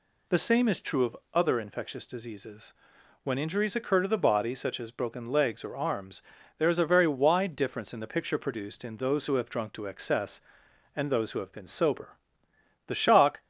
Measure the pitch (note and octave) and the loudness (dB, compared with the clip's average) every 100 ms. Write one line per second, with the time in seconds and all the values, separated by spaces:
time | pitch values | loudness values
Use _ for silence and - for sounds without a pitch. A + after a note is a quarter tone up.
0 | _ _ _ F3 - A#3 B3 F3 - C3+ | _ _ _ 0 2 2 2 0 0 0
1 | A#2+ - _ E3+ D#3+ A#2+ G#2 - A2 B2 | 0 -2 _ 0 2 0 -2 -8 -8 -10
2 | - A#2+ A#2 G#2 A2 G#2 - _ _ _ | -10 -10 -10 -10 -12 -14 -16 _ _ _
3 | _ _ - C3 D#3 F#3+ G#3 A#3 - F#3 | _ _ -4 -2 -2 0 0 -2 2 2
4 | F#3 G#3 C#3+ G#2 A2+ C3 C3 - A2+ - | 2 2 4 4 0 -2 -4 -4 -10 -6
5 | A#2+ B2 A#2 C#3+ C3 A2 G#2 C3 D#3+ A#2 | -6 -6 -2 2 2 -2 -10 -6 -4 -4
6 | F#2+ - - - - _ E3 E3+ D#3 F3+ | -8 -14 -14 -20 -20 _ 0 2 4 4
7 | E3+ C3 C#3+ F3 G3 C#3 C3+ C3 G#2 A#2 | 4 4 4 4 0 -2 -2 -2 -8 -8
8 | A2+ E3+ - D3+ - A#2 G2+ - A#2+ A2 | -4 -4 -2 -4 -2 -6 -8 -8 -10 -4
9 | C3 D3 D3 C3 A#2 B2 A2 - G2+ - | -2 0 0 0 0 -6 -6 -8 -10 -6
10 | - B2 G2+ - _ - _ _ _ - | -2 0 -2 -8 _ -20 _ _ _ -6
11 | C#3+ B2+ A2 A2+ F#2+ - F#2 - D#3+ B2 | 0 0 0 -4 -6 -12 -8 0 0 0
12 | - - _ _ _ _ _ _ - B2+ | -10 -20 _ _ _ _ _ _ -8 0
13 | - G#3+ C#3+ - | 6 8 8 2